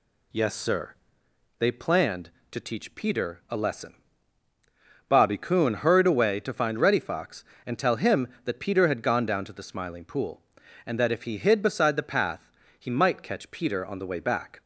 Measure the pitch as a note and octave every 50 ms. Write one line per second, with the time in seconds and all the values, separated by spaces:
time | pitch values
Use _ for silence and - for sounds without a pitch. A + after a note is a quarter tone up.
0 | _ _ _ _ _ _ - A2 A2 G#2 - - - A#2+ G#2 E2+ - - - _
1 | _ _ _ _ _ _ _ _ _ _ _ _ A#2 A#2+ A#2+ - - - E3+ F#3
2 | D#3+ A2+ F#2 F2+ F2 - _ _ _ _ - B2 _ - A#2 G#2 - - _ -
3 | - G#3+ F3+ A#2 F#2+ E2+ E2+ - _ _ A#2+ G#2+ G#2+ G2 - - - - - _
4 | _ _ _ _ _ _ _ _ _ _ _ _ _ _ _ _ _ _ - _
5 | _ _ C3+ C3 A2 G2 G#2 - - - F3 F#3 D#3+ B2 G#2+ F#2+ - D#3 F3+ F#3
6 | F3+ F3+ D3+ B2 A#2 G#2+ G2 G#2 - - B2 - B2 A2+ A2 A2 D3+ G3 G#3 D#3+
7 | - - F2+ D#2+ D#2+ - - - _ _ - - _ B2 A#2+ - - B2 A#2 G#2+
8 | D#3 A#3+ A3 C#3+ B2 A#2+ - - _ - A#2+ - - G3 G3+ F#3 F#3 D#3 C#3 A#2
9 | A2 B2+ A#2 A#2+ A#2 G#2+ G#2 G2 G2 G#2 G2 - F#2+ - - G#2 F2+ F2 E2+ F2
10 | E2+ - - C#3+ A2+ E2+ - _ _ _ _ - _ - - - - - A#2 A2+
11 | B2 A2+ A#2 - - A#2+ A2 G2 G2+ F#3+ A3+ G#3+ F#3+ G#3+ - - D#3+ D3+ D3 D3
12 | C#3 - - C3 G#2 F2 D#2+ - _ _ _ _ _ _ _ _ - B2+ A#2+ C3+
13 | F3+ F#3 D3 - - - G2 - - _ - - E3+ B2+ G2+ F#2 F#2 F#2 G2+ F#2
14 | F#2+ F2+ F#2 E2+ D#2+ B2 A#2 F2+ - - - - _